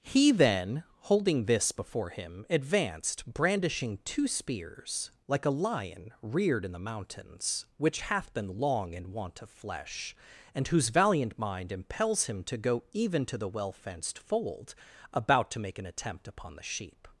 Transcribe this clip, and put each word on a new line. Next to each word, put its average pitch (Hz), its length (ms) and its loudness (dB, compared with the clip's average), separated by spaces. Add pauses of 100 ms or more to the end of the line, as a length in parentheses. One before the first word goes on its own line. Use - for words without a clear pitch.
He 285 300 8
then, 120 520 4 (180)
holding 196 440 4
this 110 260 4
before 101 380 -4
him, 90 400 -10
advanced, 135 800 0
brandishing 156 720 0
two - 240 0
spears, - 840 -4 (160)
like 139 180 0
a 147 60 4
lion 127 600 -2 (120)
reared 120 420 2
in 92 60 -4
the 87 80 -8
mountains, 98 880 -6 (100)
which 151 240 2
hath - 320 -2
been 98 260 -4
long 113 360 0
in 90 180 -10
want 98 300 -8
of 110 60 -18
flesh, - 680 -10 (400)
and 135 120 0
whose 143 220 4
valiant 160 480 4
mind 92 340 -4
impels 208 540 0
him 98 200 -6
to 123 120 -6
go 120 340 0
even 185 360 0
to - 100 -6
the 101 100 -4
well 101 240 -4
fenced - 460 -8
fold, 160 560 -4 (400)
about 127 380 4
to - 80 -6
make 98 180 -6
an 98 80 -8
attempt 95 420 -8
upon - 280 -14
the 80 80 -14
sheep. - 440 -10 (120)